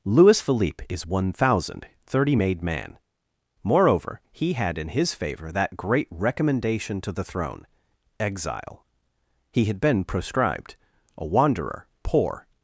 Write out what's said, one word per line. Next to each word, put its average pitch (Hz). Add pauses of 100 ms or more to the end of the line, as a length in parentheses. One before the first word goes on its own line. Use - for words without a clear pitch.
Louis 175
Philippe 104
is 87
one 95
thousand 120 (220)
thirty 139
made 95
man. 76 (640)
Moreover, 131 (100)
he 170
had 92
in 78
his 151
favor 80
that 95
great 120
recommendation 113
to 101
the 95
throne, 65 (540)
exile. 92 (680)
He 117
had 101
been 131
proscribed, 95 (420)
a -
wanderer, 98 (160)
poor. - (160)